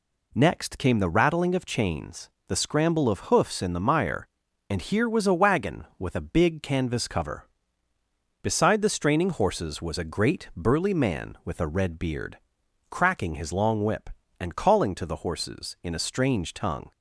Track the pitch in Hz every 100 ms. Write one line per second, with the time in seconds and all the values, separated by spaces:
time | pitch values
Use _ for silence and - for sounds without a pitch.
0 | _ _ _ - 156 - - - 127 117
1 | 92 92 135 170 180 180 - - 101 73
2 | 50 - - _ _ 95 - 151 165 160
3 | 127 98 - 240 147 - 92 87 107 160
4 | 90 50 - _ _ _ _ 98 - 202
5 | 233 220 202 170 202 175 98 55 - _
6 | 90 87 76 160 175 160 - 135 127 120
7 | - - 73 - _ _ _ _ _ _
8 | _ _ _ _ 104 - 165 214 202 -
9 | 151 151 185 156 95 - 80 73 85 78
10 | 82 78 113 185 - - 82 147 196 180
11 | 117 71 53 - - - 80 87 92 80
12 | 85 71 50 - _ _ _ _ _ -
13 | 180 180 87 76 78 90 110 110 104 104
14 | - - _ _ 90 - - 214 120 87
15 | 78 78 92 80 - - - - 90 80
16 | - - 131 117 80 - 101 69 - _